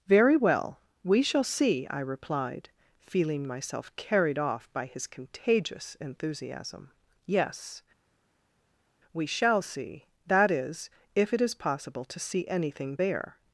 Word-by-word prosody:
"Very 225 +9 +9
well, 320 - +2 0.2
we 200 +7 +6
shall 280 -1 +3
see," 240 - +2
I 140 - -5
replied, 135 -1 -5 0.3
feeling 155 -6 -1
myself 130 +1 -7
carried 175 -9 +2
off 125 -5 -3
by 125 - -4
his 125 0 -7
contagious 215 - -2
enthusiasm. 145 +2 -8 0.3
"Yes, - - -1 1.3
we 160 -1 -2
shall 225 +6 +4
see; - - -10 0.2
that 195 0 +6
is, 155 +2 -3 0.3
if 205 +2 +3
it 235 +1 +2
is 240 -1 +3
possible 140 - -4
to 175 +7 -12
see 180 +1 -2
anything 140 -6 -3
there." 185 +4 -2
160 Hz, 130 wpm, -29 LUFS, 140-205 Hz, 1.3 s, Very